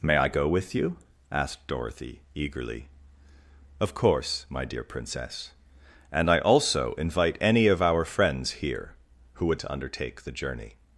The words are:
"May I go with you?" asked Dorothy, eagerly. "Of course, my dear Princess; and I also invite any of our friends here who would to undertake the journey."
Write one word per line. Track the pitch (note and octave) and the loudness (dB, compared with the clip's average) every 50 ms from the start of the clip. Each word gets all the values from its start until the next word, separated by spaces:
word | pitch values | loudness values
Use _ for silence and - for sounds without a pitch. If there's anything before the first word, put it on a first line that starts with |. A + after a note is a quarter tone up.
"May | - D#2+ D2+ | 2 4 4
I | C#2+ C2+ C#2 | 4 2 2
go | - D2 C#2+ | 0 0 2
with | D2+ F2 F#2 - - - | 2 2 0 0 -2 -2
you?" | - D3 E3+ F3 - - _ _ _ _ _ | -2 -2 -2 -4 -8 -16 _ _ _ _ _
asked | - C#2+ C#2 C#2 - - - | -4 -4 -4 -4 -6 -14 -10
Dorothy, | - C#2 B1 A#1+ A1+ - - C2 B1 - - - _ - | -8 -6 -6 -6 -8 -8 -10 -12 -12 -12 -16 -20 _ -6
eagerly. | D2 D2 C#2+ C2 C2 B1 A1+ A1+ A1+ C2 - - - - - - _ - - - - - - - - - - - - | -6 -6 -4 -4 -8 -8 -8 -10 -12 -14 -18 -20 -20 -20 -20 -20 _ -20 -20 -20 -20 -20 -20 -20 -20 -20 -20 -4 -4
"Of | G#2+ - - | -4 -4 -2
course, | - - G#2 D#2+ C2 - - - - - - | 2 4 4 4 4 0 -4 -8 -8 -8 -8
my | C2+ C2 C2 | -6 -6 -6
dear | A#1+ C2 A#1+ A1+ | -6 -6 -10 -10
Princess; | - - B1 A#1 A#1 - B1 B1 - - - - - - _ _ _ - - - - - - _ - | -8 -10 -10 -10 -8 -8 -10 -10 -10 -12 -14 -14 -16 -20 _ _ _ -20 -20 -20 -20 -20 -20 _ -4
and | C#2 D#2 E2+ F2 | -2 0 4 4
I | E2+ E2 | 4 4
also | - F#2 B2 D3 - - - D2+ B1 A#1+ - | 6 6 6 6 6 2 0 0 -2 -2 -4
invite | - D#2 E2 D#2 F2+ E2+ E2 D#2+ - | -4 -4 -2 2 2 2 2 2 2
any | - G#2+ A2+ A#2 A2 | 2 4 4 6 6
of | G#2 F#2+ E2+ | 6 6 6
our | F#2 E2+ E2 E2 E2 | 4 4 4 2 0
friends | - - - G2+ E2+ C2+ C2 B1+ - | 0 2 2 2 2 2 -2 -6 -6
here | - - - C#2+ B1 G1+ G1+ - - _ - _ _ _ - - _ | -6 -4 -4 -4 -4 -6 -8 -14 -18 _ -20 _ _ _ -20 -20 _
who | - F2+ | -2 0
would | E2 D#2+ - | 0 0 -2
to | - - | -2 -8
undertake | D2 C#2 C2 C2 - - C#2+ B1 - - | -8 -8 -8 -10 -8 -8 -8 -10 -10 -12
the | - - | -14 -12
journey." | B1 - C#2+ C2+ B1+ A#1 G#1+ G#1+ - _ _ _ _ | -10 -8 -8 -8 -8 -8 -12 -16 -18 _ _ _ _